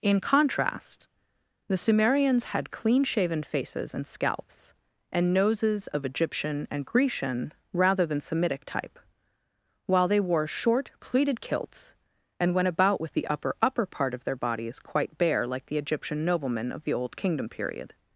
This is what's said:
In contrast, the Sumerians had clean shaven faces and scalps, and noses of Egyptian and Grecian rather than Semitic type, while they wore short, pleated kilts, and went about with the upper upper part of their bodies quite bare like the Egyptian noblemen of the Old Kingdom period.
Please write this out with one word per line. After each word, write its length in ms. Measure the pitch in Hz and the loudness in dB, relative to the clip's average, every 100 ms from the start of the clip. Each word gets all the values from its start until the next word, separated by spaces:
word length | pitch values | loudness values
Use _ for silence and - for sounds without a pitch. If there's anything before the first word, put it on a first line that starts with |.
In 180 | 202 196 | 4 2
contrast, 840 | - 277 294 - 131 - - - - _ _ _ _ _ _ | 4 4 4 0 -2 -4 -14 -20 -20 _ _ _ _ _ _
the 100 | 190 | 0
Sumerians 680 | - 214 220 285 277 247 | 2 4 4 4 2 2
had 260 | - - 139 | 0 -4 -4
clean 320 | - 220 254 | -4 2 2
shaven 400 | 277 - 175 160 | 2 0 0 0
faces 520 | 151 143 131 - - | -2 -4 -4 -6 -6
and 120 | - 143 | -6 -8
scalps, 680 | - 139 - - - - _ _ _ _ | -2 -2 -2 -8 -20 -20 _ _ _ _
and 220 | 175 175 | 0 2
noses 540 | 185 202 220 220 208 - | 2 2 2 0 -2 -4
of 180 | 151 135 | -4 -4
Egyptian 600 | 135 160 - 151 147 151 | -2 -2 -2 -4 -4 -4
and 160 | 143 139 | -6 0
Grecian 680 | 240 277 - 135 123 147 _ _ | 2 2 0 -4 -2 -6 _ _
rather 320 | 170 185 190 165 | 2 4 4 0
than 160 | 147 | 0
Semitic 420 | - 165 170 135 | -2 0 0 -2
type, 340 | - - - - _ _ _ _ _ _ _ _ - | -6 -8 -8 -18 _ _ _ _ _ _ _ _ 0
while 220 | 185 180 | 2 4
they 140 | 208 | 2
wore 260 | 185 165 151 | 2 0 0
short, 440 | - 233 240 269 _ | 0 2 2 -2 _
pleated 420 | - 254 285 247 | -2 0 2 -2
kilts, 540 | - - - - - _ _ _ _ _ | -2 -4 -4 -12 -20 _ _ _ _ _
and 140 | 175 | 2
went 140 | 180 185 | 2 2
about 340 | 170 190 202 | 4 4 2
with 120 | 160 | -2
the 120 | - | -4
upper 300 | - 147 139 - | -2 -2 -2 0
upper 280 | 254 - 202 | 0 2 -4
part 260 | - 131 | -2 -2
of 100 | 123 | -2
their 120 | - | -4
bodies 440 | 131 123 117 113 - | -2 -2 -2 -6 -8
quite 380 | - 151 - - | -4 -2 -2 0
bare 300 | 170 120 127 | 2 2 0
like 180 | 131 | -4
the 140 | _ 151 | _ -4
Egyptian 440 | 147 147 - 151 | -2 -4 -2 -2
noblemen 480 | 160 175 135 117 120 | 0 0 0 -2 -2
of 120 | - | -4
the 100 | - | -2
Old 240 | 120 123 - | -2 -2 -2
Kingdom 320 | 190 156 117 | -2 -2 -4
period. 460 | - 98 - 65 - _ | -4 -6 -6 -12 -16 _